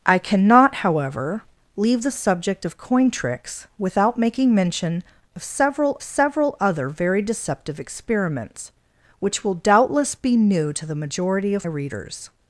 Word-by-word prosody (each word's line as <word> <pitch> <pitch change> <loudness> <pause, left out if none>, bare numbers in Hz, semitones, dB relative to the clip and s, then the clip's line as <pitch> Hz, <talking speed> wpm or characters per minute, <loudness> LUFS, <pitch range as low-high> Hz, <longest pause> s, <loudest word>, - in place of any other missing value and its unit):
I 185 - +6
cannot, 220 +9 +6
however, 155 +2 -2 0.3
leave 230 +4 +2
the 280 - -1
subject 190 -4 -2
of 170 - -7
coin 255 0 +2
tricks 125 - -6
without 200 +4 +1
making 235 +1 +2
mention 175 -2 -1 0.3
of 180 - -13
several 280 0 0
several 290 0 0
other 165 -10 0
very 175 +6 0
deceptive 160 - -6
experiments, 180 - -5 0.5
which 200 +3 -2
will 200 -2 -1
doubtless 225 - +3
be 250 -2 0
new 190 -9 +2
to 155 +2 -6
the 155 -1 -7
majority 185 +7 -2
of 195 -4 -3
readers. 140 - -8
195 Hz, 140 wpm, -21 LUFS, 165-235 Hz, 0.5 s, I